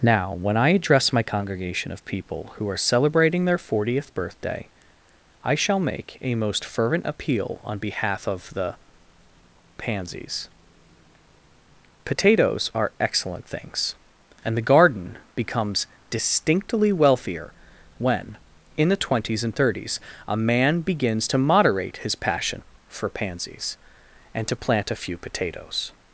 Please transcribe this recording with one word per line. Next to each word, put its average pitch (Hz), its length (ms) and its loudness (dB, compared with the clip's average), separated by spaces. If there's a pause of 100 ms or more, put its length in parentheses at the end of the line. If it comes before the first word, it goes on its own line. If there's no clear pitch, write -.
Now, 98 400 4
when 101 160 2
I 135 160 4
address 156 400 4
my 120 80 4
congregation 95 680 -4
of 85 140 -10
people - 520 -8
who 107 100 -4
are 98 100 -4
celebrating 160 680 2
their 175 140 2
fortieth 117 560 -2
birthday, 87 500 -6 (760)
I 127 100 0
shall 196 260 0
make 131 440 -4
a 131 100 0
most 110 320 0
fervent 135 400 0
appeal 135 580 -4
on 104 140 -6
behalf 101 500 -4
of 95 280 -4
the 92 180 -2 (1040)
pansies. - 720 -6 (1600)
Potatoes 143 720 2
are 110 240 0
excellent 92 520 -4
things, - 440 -8 (500)
and 113 120 0
the 117 60 0
garden 123 560 4 (180)
becomes 107 500 -2 (240)
distinctly 196 840 0
wealthier 131 580 2 (460)
when, 120 400 -2 (400)
in 156 100 4
the 196 80 4
twenties 113 480 -2
and 113 100 -2
thirties, 110 460 0 (260)
a 104 100 0
man 123 440 2
begins 135 480 0
to 139 100 2
moderate 131 640 2
his 110 140 -4
passion - 460 -4 (280)
for - 200 -6
pansies, - 680 -8 (580)
and 113 140 -4
to 120 80 0
plant 107 340 0
a 113 60 -2
few 85 220 -8
potatoes. - 760 -6 (220)